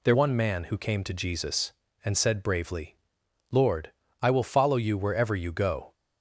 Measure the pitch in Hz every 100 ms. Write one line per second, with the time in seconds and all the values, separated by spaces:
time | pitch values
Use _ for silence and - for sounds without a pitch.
0 | - 120 143 123 110 90 85 101 - 104
1 | 95 90 92 87 76 - - _ _ _
2 | - 98 117 107 98 90 85 87 76 _
3 | _ _ _ _ _ 127 131 82 78 _
4 | _ _ 123 131 113 139 143 131 107 101
5 | 101 95 117 101 85 82 98 73 - _
6 | _ _